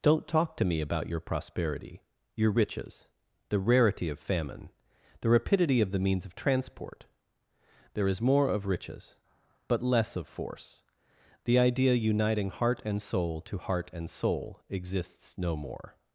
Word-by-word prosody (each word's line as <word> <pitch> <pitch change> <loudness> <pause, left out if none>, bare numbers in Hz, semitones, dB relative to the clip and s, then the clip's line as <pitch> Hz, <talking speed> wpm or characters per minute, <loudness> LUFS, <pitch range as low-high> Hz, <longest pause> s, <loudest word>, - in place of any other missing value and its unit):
Don't 155 +1 +5
talk 160 0 +1
to - - +2
me 85 -3 +1
about 75 - -2
your 85 -1 -3
prosperity, 80 -2 -4 0.3
your 110 0 +3
riches, 110 0 -1 0.4
the 105 - +2
rarity 110 -4 +4
of 75 0 -6
famine, 80 -3 -4 0.5
the 115 - +1
rapidity 135 +3 +4
of 105 -4 +2
the 100 - 0
means 95 -1 +1
of 95 - -13
transport! 130 -1 -2 0.9
There 100 -2 +1
is 95 -1 0
more 135 +3 +4
of 105 -1 -1
riches, 95 -2 -5 0.5
but - - +1
less 120 -3 +2
of - - -5
force. - - -9 0.6
The 120 +1 +5
idea 125 +1 +5
uniting 110 -3 +2
heart 120 +6 0
and 105 -1 -2
soul 85 -5 -2
to 100 - -7
heart 90 0 -3
and 85 -2 -7
soul - - -3
exists 90 -1 -6
no 85 -2 -1
more. 75 -3 -10
100 Hz, 155 wpm, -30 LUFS, 90-120 Hz, 0.9 s, Don't